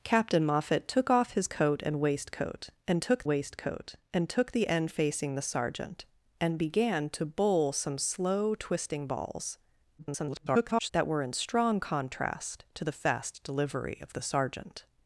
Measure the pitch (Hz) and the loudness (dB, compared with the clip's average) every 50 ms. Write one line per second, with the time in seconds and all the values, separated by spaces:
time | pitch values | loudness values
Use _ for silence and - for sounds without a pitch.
0 | _ - 233 226 220 - - 165 160 151 147 151 - - 160 143 - - - 262 | _ 4 2 4 4 4 4 4 6 6 4 2 4 2 2 2 2 2 0 2
1 | 262 - 247 247 240 - - 196 185 - - - 160 147 147 - - 156 151 143 | 4 6 4 4 4 2 0 -2 -2 -2 2 2 4 4 4 2 0 -2 0 2
2 | 147 147 143 143 - - - - - - - - - - _ _ _ - 180 170 | 2 2 2 0 -4 -10 -4 -4 -4 -4 -4 -10 -12 -16 _ _ _ 2 2 2
3 | - - 247 247 - 151 147 143 143 - - - - - - - - - - _ | 4 2 2 2 4 0 2 2 0 -4 -10 -6 -6 -6 -6 -6 -10 -14 -18 _
4 | _ _ - 180 170 - - 254 247 - - 233 214 - 170 165 160 165 - - | _ _ 0 0 0 0 0 0 0 0 0 0 0 2 2 0 0 -2 0 0
5 | 156 147 - - 151 143 135 135 - - - 135 120 - - - - - 170 - | 0 0 0 -2 -4 -4 -4 -4 -4 -4 -2 -2 -2 -2 -4 -6 -10 -10 -10 -16
6 | - _ _ _ _ _ _ _ 170 165 165 160 170 156 156 208 233 233 180 156 | -18 _ _ _ _ _ _ _ 0 0 2 0 -2 0 2 2 2 2 0 0
7 | 147 151 - - 160 151 151 - 202 208 190 165 151 139 139 - - 151 139 139 | -2 -4 -4 -4 -6 -4 0 2 4 4 6 4 4 2 0 -2 -4 -4 -4 -2
8 | - - - - 185 185 190 202 208 214 220 - - - 180 170 - - 156 147 | -4 -4 -2 -2 0 0 0 2 0 0 -2 -2 -2 -2 -2 -2 -2 -4 -4 -6
9 | 143 135 135 - - - - - - - - _ _ _ _ _ _ _ _ - | -4 -4 -4 -4 -4 -6 -6 -8 -8 -10 -10 _ _ _ _ _ _ _ _ -12
10 | 156 - 143 - 151 147 139 - - - - 233 233 - 226 226 - - - 233 | -10 -8 -6 -4 -4 -6 -6 -6 -2 2 2 2 4 4 0 0 0 0 0 0
11 | - - 156 151 139 127 123 - - - - 233 233 233 220 190 - - 160 147 | 0 2 0 -2 -2 -2 -4 -6 -4 0 0 2 2 2 2 0 0 -2 -2 -2
12 | 131 131 - - - - - - - - - - - _ _ - 170 151 143 - | -2 -4 -4 -4 -4 -4 -4 -6 -8 -10 -12 -12 -16 _ _ -4 -4 -4 -4 0
13 | - 156 123 117 - - - - _ - 139 143 143 139 - 131 120 64 - - | 2 2 2 2 -2 -10 -12 -10 _ -4 0 0 0 0 -2 -4 -4 -4 -6 -8
14 | 139 - - 139 - - - 139 135 127 - - - - - - - _ _ _ | -12 -10 -8 -6 -4 0 2 2 2 2 -2 -8 -12 -12 -16 -16 -18 _ _ _
15 | _ | _